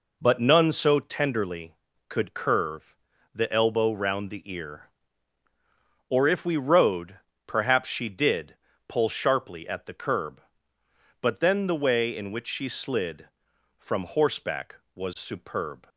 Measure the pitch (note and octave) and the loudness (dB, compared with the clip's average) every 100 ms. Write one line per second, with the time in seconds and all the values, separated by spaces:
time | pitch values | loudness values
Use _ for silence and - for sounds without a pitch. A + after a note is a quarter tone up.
0 | _ _ B2 B2 A#2+ E3 D#3+ D3 D3+ D3 | _ _ 2 4 6 6 6 2 2 2
1 | - - C#3+ A#2 F#2+ E2+ E2 _ _ _ | 0 -4 -2 -2 -4 -6 -12 _ _ _
2 | _ - G#2+ - - A2 D#2+ D#2 _ _ | _ -4 -4 -4 0 0 0 -8 _ _
3 | _ _ _ G#2 A2+ A2 A2+ A2 A2+ G#2 | _ _ _ -6 -2 2 2 2 0 0
4 | G2 G2 G2+ G2+ G2+ F2+ D2+ E2 - _ | -2 -2 -6 -10 -10 -10 -10 -14 -20 _
5 | _ _ _ _ _ _ _ _ _ _ | _ _ _ _ _ _ _ _ _ _
6 | _ B2+ C#3+ F3 F3 D#3+ C3 F3 A#2+ F2+ | _ 2 4 2 0 -2 4 6 6 2
7 | F2 G2 _ _ - A2+ G#2+ C3 - - | -8 -18 _ _ -4 -2 4 2 2 -6
8 | A#2 F#2+ C#3+ F2+ D2+ - _ _ - B2 | -6 0 0 0 -6 -20 _ _ -6 -2
9 | A2 - C3+ C3+ - E2+ D#2+ F#2 - - | 0 0 0 0 -2 -14 -8 -10 -10 -10
10 | D3 A#2 D#2 C#2 _ _ _ _ _ _ | -4 -4 -4 -12 _ _ _ _ _ _
11 | _ _ A#2+ A2 E3+ G3+ F#3+ D#3+ C#3 A#2+ | _ _ -2 2 2 2 0 2 2 2
12 | A#2 F2+ G2+ A2 - - C3+ - - B2 | 0 -4 -6 -8 -8 -8 -6 -6 -2 -2
13 | F2 D#2+ - _ _ _ _ _ - G#2 | -2 -8 -20 _ _ _ _ _ -6 -4
14 | F2+ D3+ D3 - - D2 C#2 - _ - | -2 2 2 0 -6 -6 -10 -20 _ -8
15 | F#2 F2+ - G2 - G#2 D#2 C2 _ | -6 -6 -10 -10 -6 -6 -6 -10 _